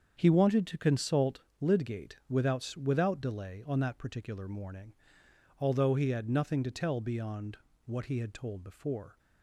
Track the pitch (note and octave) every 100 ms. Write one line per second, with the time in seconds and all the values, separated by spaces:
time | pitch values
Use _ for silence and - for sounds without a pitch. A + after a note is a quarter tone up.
0 | _ - E3+ E3 G3 A3 F3+ D#3+ D#3 C#3
1 | - D3+ C3 - _ _ D3+ G3 B2+ G#2
2 | C2+ - _ B2+ C3 C3 - - C3+ C#3
3 | F#3 E3 B2+ G#2+ F#2+ F#2+ C#3 C3+ C3 A#2
4 | B2+ A#2+ A2+ G2 F#2+ G2+ F#2+ F#2+ G#2+ -
5 | _ - _ _ _ _ C#3 C3 C3+ C3+
6 | C#3 A#2 A2 C3 D3 C#3+ B2+ - E3+ B2
7 | A2+ A#2 A2 G#2+ G#2 G#2 _ _ - B2
8 | A#2+ B2+ A2+ - A#2+ G2 F#2+ - D3+ A#2+
9 | - - _ _